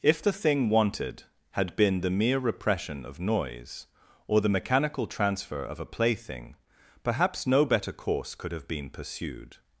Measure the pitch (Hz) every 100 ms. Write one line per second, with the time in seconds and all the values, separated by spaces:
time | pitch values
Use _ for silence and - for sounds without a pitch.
0 | 143 160 208 190 156 143 117 110 104 -
1 | 65 57 - _ _ - 95 - 104 92
2 | 90 95 113 135 127 - - 92 - 71
3 | 60 73 92 110 67 60 58 - - _
4 | _ _ - 107 104 98 - 131 147 -
5 | 117 - 101 98 - 71 62 76 78 -
6 | 117 110 - 64 58 - _ _ - -
7 | 117 120 180 - 131 131 143 110 101 -
8 | - 76 65 - 85 82 67 78 69 -
9 | 73 - 80 58 58 - _ _